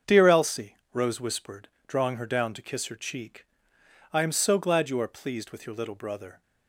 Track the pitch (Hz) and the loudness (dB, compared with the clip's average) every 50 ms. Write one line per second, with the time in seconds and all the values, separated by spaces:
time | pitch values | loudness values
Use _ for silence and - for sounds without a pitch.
0 | _ - 208 196 185 180 170 165 147 - - - 110 98 _ _ _ _ - 123 | _ 6 6 8 10 8 8 6 4 0 -6 -8 -12 -14 _ _ _ _ -4 -2
1 | 123 120 110 117 123 113 - - _ - 98 101 101 _ _ _ _ - - 135 | -2 -2 -2 -4 -6 -6 -6 -6 _ -12 -16 -16 -18 _ _ _ _ -4 -2 0
2 | 131 127 127 113 120 110 127 123 120 113 104 - - - - 123 - - 117 - | 0 0 -2 -6 -6 -4 -2 -2 -2 -2 -6 -12 -10 -10 -8 -8 -8 -10 -12 -12
3 | - - - 131 113 - _ - _ _ _ _ _ _ _ _ _ _ _ _ | -12 -10 -10 -10 -12 -14 _ -20 _ _ _ _ _ _ _ _ _ _ _ _
4 | - _ - 156 160 160 151 - - - 202 196 185 180 170 165 151 135 135 123 | -18 _ -2 -2 0 0 0 0 2 2 2 2 2 2 2 2 2 0 -2 -2
5 | 113 - - - - 143 123 113 104 - - 113 - 127 107 110 113 110 101 98 | -2 -4 -6 -10 -8 -8 -6 -6 -8 -10 -16 -16 -14 -12 -8 -8 -8 -8 -8 -10
6 | 113 104 101 101 95 92 - _ _ _ _ _ _ | -8 -8 -8 -8 -10 -18 -20 _ _ _ _ _ _